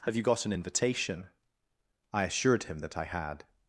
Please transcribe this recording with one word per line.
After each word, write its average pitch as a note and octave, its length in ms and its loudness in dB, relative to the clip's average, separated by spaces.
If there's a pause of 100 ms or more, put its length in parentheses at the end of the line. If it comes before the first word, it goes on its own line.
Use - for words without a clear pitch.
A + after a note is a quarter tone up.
"Have A2+ 100 0
you A2+ 80 2
got A#2+ 240 4
an G#2 60 0
invitation?" F2+ 720 -2 (880)
I G2+ 100 2
assured A#2 400 2
him D#2 160 -8
that D#2 160 -8
I D#2+ 80 -4
had. D#2 400 -6 (240)